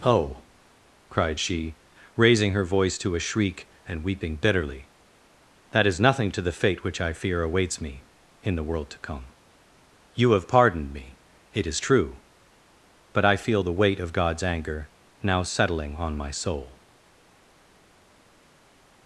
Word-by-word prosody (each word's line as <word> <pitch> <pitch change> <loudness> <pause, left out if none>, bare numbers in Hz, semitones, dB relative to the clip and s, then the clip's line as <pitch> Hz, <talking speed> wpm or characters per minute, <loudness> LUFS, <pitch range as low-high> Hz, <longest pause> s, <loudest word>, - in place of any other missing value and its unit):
Oh," - - +2 0.7
cried - - 0
she, 80 -2 -3 0.4
raising 115 -4 +6
her 100 -1 +1
voice 95 0 +1
to 95 -4 -2
a 85 - -2
shriek, 100 -3 -2 0.2
and 80 -2 -8
weeping 90 -5 -4
bitterly, 75 -8 0 0.8
"that 105 -2 +5
is 95 -4 +2
nothing 125 -7 +4
to 105 - -4
the 90 -2 -2
fate - - 0
which - - -4
I 85 -1 -1
fear 85 +1 -3
awaits 90 +2 -1
me 70 -4 -11 0.4
in 90 - -2
the 80 - -4
world 80 -2 -5
to - - -15
come. 65 -1 -11 0.9
You 120 -1 +4
have 90 -5 +3
pardoned 90 - +4
me, 70 -1 -16 0.3
it - - -2
is - - -1
true, - - +2 0.9
but 105 -1 +2
I 100 -1 +7
feel 100 0 0
the 85 0 -3
weight 100 -2 +3
of 85 -2 -7
God's 85 +1 0
anger 80 -3 -4 0.3
now 90 -2 +1
settling 80 -5 -1
on 80 -3 -5
my 70 -1 -7
soul." - - -6
90 Hz, 150 wpm, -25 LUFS, 80-100 Hz, 0.9 s, I